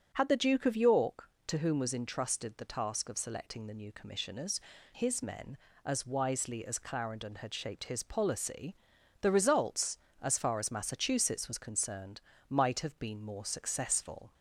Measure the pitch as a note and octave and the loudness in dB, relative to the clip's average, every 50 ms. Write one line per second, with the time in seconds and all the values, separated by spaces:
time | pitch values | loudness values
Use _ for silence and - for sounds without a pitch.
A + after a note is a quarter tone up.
0 | _ _ _ - C4+ C4+ C#4+ C4 - C4 C4+ C4 - B3+ A3 A3 A#3 A#3+ A3 D#3+ | _ _ _ 2 4 4 4 4 6 4 4 6 4 2 2 6 8 8 8 8
1 | A#2 - _ - - _ _ _ _ - - D3+ D#3+ E3 D#3 C#3+ C3 A#2+ C3 A#2+ | 6 2 _ -8 -20 _ _ _ _ -2 -2 2 2 2 4 4 2 0 0 -2
2 | A#2+ - - - B2+ - - - - A2+ G#2 - A#2+ - - B2+ A2+ G#2+ G#2+ - | -4 -4 -2 -4 0 0 -2 -2 -4 -8 -8 -10 -12 -8 -4 -2 -2 -2 -2 -4
3 | - - A2 - - A#2+ A2+ - - _ - A#2 A2 G#2+ G#2+ G#2+ G#2 G#2 - - | -6 -4 -6 -6 -6 -4 -6 -8 -8 _ -10 -8 -8 -8 -8 -8 -10 -10 -12 -12
4 | - - G#2 - - - F#2+ A2+ D#3 G3+ - - - - - - - - - - | -12 -10 -6 -6 -6 -6 -6 -8 -4 -4 -4 -6 -6 -12 -20 -20 -20 -20 -4 -2
5 | A#3 B3+ B3 - - - - - - - C#3 - - - _ - _ - C#3+ - | 0 0 0 -2 -4 -6 -6 -8 -10 -12 -14 -14 -16 -20 _ -10 _ -2 -2 -2
6 | - B2 B2+ C3+ C3+ C3 C3 B2+ - - A#2+ A2+ - - A#2 - - - - B2+ | -2 -2 0 2 2 2 2 0 -2 -4 -4 -6 -6 -6 -6 -6 -6 -4 -4 -2
7 | A#2 A2 A2 A2 A2+ G#2 G#2 - - G#2+ - - - G#2+ G2+ - - - B2+ - | -2 -2 -4 -6 -8 -8 -8 -8 -8 -8 -8 -6 -6 -6 -6 -8 -8 -6 -6 -6
8 | - _ - A3+ G#3+ F#3 A#2 - - - - - - D#3+ - - _ _ _ _ | -6 _ 0 2 2 2 2 0 -2 -6 -6 -8 -10 -10 -10 -12 _ _ _ _
9 | _ _ _ _ - G3+ F#3+ G3 F#3+ B3 D4+ C4+ A#2+ A#2 - - - - - _ | _ _ _ _ 2 6 6 8 8 8 6 6 4 2 0 -2 -2 -2 -4 _
10 | _ _ _ - - C#3 - - - B2+ A2+ G#2+ G#2+ G2+ A#2 G#2+ - - C3 - | _ _ _ -4 0 0 0 2 2 2 2 2 0 -2 -2 -4 -4 -4 -4 -2
11 | - - C4 B3 - - A#2 - - - A#2+ - - B2 G#2+ - - - G2+ F#2+ | 0 2 2 2 2 2 0 -2 -4 -6 -8 -8 -8 -4 -2 -2 -2 -2 -4 -8
12 | F#2+ G2 G#2 - _ - - - _ _ C#3 C#3 C3+ B2+ B2+ - - D3+ - _ | -8 -10 -14 -16 _ -20 -20 -20 _ _ 2 4 4 4 2 -2 -4 -6 -6 _
13 | - A2 G#2+ G#2 G#2+ G#2+ G#2 G2 G#2 - - A#2+ - - - - B2+ - - - | -8 -6 -6 -6 -8 -8 -8 -6 -6 -6 -6 -6 -4 -4 -4 -4 0 0 0 0
14 | - - D#2 - - - _ _ | 0 -6 -12 -12 -14 -18 _ _